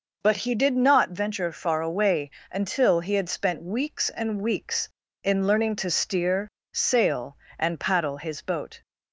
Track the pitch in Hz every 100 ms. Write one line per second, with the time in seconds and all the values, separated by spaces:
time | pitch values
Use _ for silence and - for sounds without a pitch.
0 | _ _ 208 208 240 220 277 254 254 277
1 | 185 180 208 208 175 - 175 160 165 180
2 | 208 170 143 - - 202 190 - 240 170
3 | 170 202 175 - 190 170 170 226 302 -
4 | - - 226 208 214 208 - - - _
5 | _ _ 196 196 190 214 220 214 190 -
6 | - 185 180 185 208 _ _ - - 247
7 | 190 135 127 - - - 165 165 - 185
8 | 156 143 165 151 - 165 - - _ _
9 | _